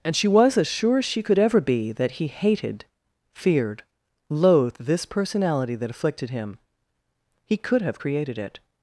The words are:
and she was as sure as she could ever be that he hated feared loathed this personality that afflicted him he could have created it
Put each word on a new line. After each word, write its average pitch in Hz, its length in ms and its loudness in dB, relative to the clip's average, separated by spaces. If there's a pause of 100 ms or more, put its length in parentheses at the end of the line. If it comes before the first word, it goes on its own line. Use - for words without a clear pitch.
and 160 120 -4
she - 120 0
was 226 300 6
as 170 100 2
sure 240 320 0
as 254 60 -2
she - 160 -4
could 208 160 2
ever 214 240 4
be 117 300 -2
that 127 200 -2
he 160 160 -6
hated 139 580 -2 (480)
feared 120 500 0 (460)
loathed 151 500 4
this 147 260 -2
personality 165 720 -2
that 113 140 -6
afflicted 139 400 -6
him 110 280 -8 (880)
he 214 120 0
could 247 240 -2
have 147 180 -4
created 143 420 -4
it - 220 -10 (220)